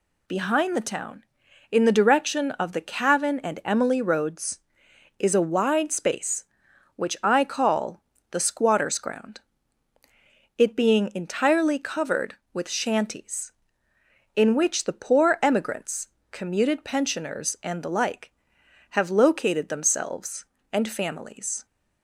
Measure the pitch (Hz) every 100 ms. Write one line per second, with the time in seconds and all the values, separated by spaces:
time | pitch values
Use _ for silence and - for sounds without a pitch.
0 | _ _ _ 185 190 247 370 349 220 214
1 | - - _ _ _ _ _ 226 226 214
2 | 208 294 302 339 285 - 180 233 - -
3 | 254 285 285 285 175 165 - 220 247 254
4 | 208 160 156 160 - - _ _ _ _
5 | _ _ 196 190 165 180 233 311 311 -
6 | 175 - - - - _ _ _ _ -
7 | 175 - 196 262 277 - 247 156 - -
8 | _ _ _ 175 - - 226 214 - -
9 | - - - 214 _ _ _ _ _ _
10 | _ _ _ _ _ - 233 233 226 220
11 | 202 185 165 - 269 320 320 285 - 302
12 | 277 180 - - _ 180 175 - 233 220
13 | 214 - - - - _ _ _ _ _
14 | _ _ _ - 220 240 349 - - -
15 | - 262 330 - 285 233 - - - -
16 | - _ _ - 180 185 254 302 - 277
17 | 277 - 151 - - - - 175 160 185
18 | 240 - - _ _ _ _ _ _ 208
19 | 180 190 277 320 196 156 147 147 151 -
20 | - - - - - _ _ 208 220 -
21 | 175 156 - - - - _ _ _ _